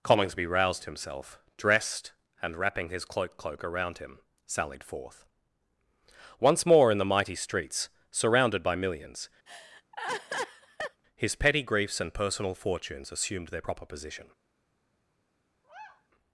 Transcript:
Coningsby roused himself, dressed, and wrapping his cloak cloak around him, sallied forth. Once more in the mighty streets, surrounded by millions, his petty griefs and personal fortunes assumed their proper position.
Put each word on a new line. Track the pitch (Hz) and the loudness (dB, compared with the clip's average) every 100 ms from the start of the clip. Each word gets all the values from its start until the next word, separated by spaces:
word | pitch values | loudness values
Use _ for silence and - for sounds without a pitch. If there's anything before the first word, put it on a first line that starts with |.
Coningsby | - 107 95 90 85 | 4 4 4 -2 -2
roused | 90 92 87 | 2 0 -2
himself, | - 76 - 69 - - _ - | -10 -12 -10 -12 -14 -20 _ -2
dressed, | 107 107 - - - _ _ _ | 2 2 2 -8 -12 _ _ _
and | 87 | -8
wrapping | 82 98 - 87 | -4 -4 -4 -6
his | 90 | -8
cloak | - - 92 - | -6 -6 -6 -6
cloak | - 76 | -10 -8
around | 87 87 87 82 | -6 -4 -4 -6
him, | 67 65 _ _ - | -14 -16 _ _ -8
sallied | - 76 65 | -4 -4 -8
forth. | - 76 62 - _ _ _ _ _ _ _ _ _ - - - | -12 -12 -12 -18 _ _ _ _ _ _ _ _ _ -20 -20 4
Once | 127 170 | 4 4
more | 175 165 123 | 8 10 10
in | 101 | 6
the | |
mighty | 98 98 98 | 4 4 2
streets, | 87 - 101 76 - - _ _ | -6 -4 -4 -4 -8 -8 _ _
surrounded | - 120 120 123 98 | 0 4 6 4 2
by | 90 | 0
millions, | 87 95 78 - - - _ - - - - _ - 427 427 - - 466 - _ - 605 _ _ _ | 0 -2 -4 -12 -14 -16 _ -20 -20 -20 -20 _ -10 -8 -8 -8 -8 -8 -10 _ -12 -12 _ _ _
his | 110 | -6
petty | - 143 147 | 0 0 0
griefs | 123 107 101 - | 0 -2 0 -4
and | 85 | -6
personal | - 101 - 98 | -4 -4 -2 -6
fortunes | 90 101 87 - 71 69 | -4 -4 -4 -6 -14 -12
assumed | 78 - 95 78 | -8 -6 -8 -8
their | 85 | -10
proper | - 92 - | -8 -10 -12
position. | 76 76 - - _ _ _ _ _ _ _ _ _ _ _ _ _ 554 698 831 _ _ _ _ | -14 -14 -16 -20 _ _ _ _ _ _ _ _ _ _ _ _ _ _ -20 -20 _ _ _ _